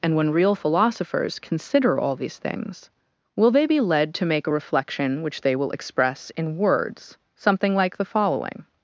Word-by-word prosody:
And 165 -1 +2
when 155 -1 +2
real 185 +6 +4
philosophers 185 +3 0
consider 250 - +1
all - - -1
these - - -8
things, - - -8 0.5
will 230 +3 +5
they 280 +4 +5
be 310 -1 +3
led 155 - +2
to 180 - -1
make 155 -3 0
a - - 0
reflection 140 -1 -1
which 155 -2 -6
they 135 -1 +2
will 140 0 -2
express 130 +1 -2
in 160 0 -5
words 200 -1 -1 0.2
something 195 -1 +1
like 185 0 +1
the 200 - -2
following? 210 -1 -2
170 Hz, 175 wpm, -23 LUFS, 150-205 Hz, 0.5 s, will